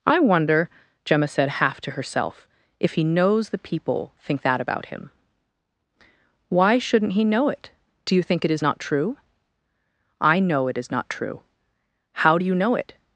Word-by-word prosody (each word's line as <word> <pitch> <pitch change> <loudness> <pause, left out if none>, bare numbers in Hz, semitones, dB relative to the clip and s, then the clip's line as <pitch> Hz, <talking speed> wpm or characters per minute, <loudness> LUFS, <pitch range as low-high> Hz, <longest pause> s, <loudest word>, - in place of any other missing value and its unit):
"I 295 +5 +5
wonder," 165 - +4 0.4
Gemma 150 -2 +3
said, 140 -1 0
half 140 - 0
to - - -7
herself, - - -5 0.3
"if - - 0
he 165 - 0
knows 190 +7 +2
the 205 - -5
people 165 -4 -5
think 145 -3 -4
that 130 -1 +1
about 125 - -5
him." - - -14 1.4
"Why 190 +7 +5
shouldn't 215 -4 +1
he 215 +3 +2
know 220 +6 +2
it? 280 - -9 0.3
Do 190 - +1
you 180 - +4
think 170 0 -1
it 175 - +1
is 155 -1 -1
not 145 -2 0
true?" 155 - -2 1.0
"I 155 +4 +5
know 145 -9 +1
it 125 - -6
is 125 0 -6
not - - -4
true." - - -7 0.7
"How 160 +1 +5
do 180 - -2
you 185 - 0
know 195 +7 +2
it?" - - -6
175 Hz, 180 wpm, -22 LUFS, 155-210 Hz, 1.4 s, I